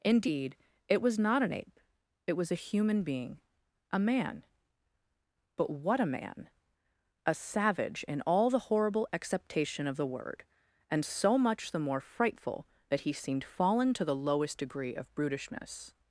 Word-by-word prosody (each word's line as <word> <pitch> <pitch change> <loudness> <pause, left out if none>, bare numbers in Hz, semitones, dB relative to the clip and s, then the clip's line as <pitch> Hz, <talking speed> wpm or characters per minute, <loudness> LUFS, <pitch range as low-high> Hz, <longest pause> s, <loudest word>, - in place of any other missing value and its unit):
Indeed 150 - +3 0.3
it 195 +2 +5
was 240 -3 +3
not 225 +6 +5
an - - +1
ape; - - -9 0.5
it - - +2
was 180 -1 -2
a 175 - -1
human 210 0 +2
being, 130 -6 -5 0.5
a 195 - +2
man. 235 +5 +1 1.1
But - - 0
what 190 - +1
a - - +4
man! - - -6 0.8
A - - +4
savage 210 -2 0
in 145 -1 -3
all 195 +9 +5
the 255 -3 +1
horrible 215 0 +3
acceptation 160 -4 -2
of 135 -1 -3
the 145 - 0
word, 130 -1 -8 0.5
and 155 -1 +1
so 200 - +4
much 230 -4 +2
the 175 - -2
more 135 -3 -1
frightful 235 - -2 0.2
that 140 0 +1
he 145 - -1
seemed 135 -2 -3
fallen 220 - +3
to 190 -7 -1
the 145 -3 +1
lowest 145 +2 0
degree 130 -3 -5
of 130 - -10
brutishness! 145 -2 -5
180 Hz, 160 wpm, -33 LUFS, 145-215 Hz, 1.1 s, it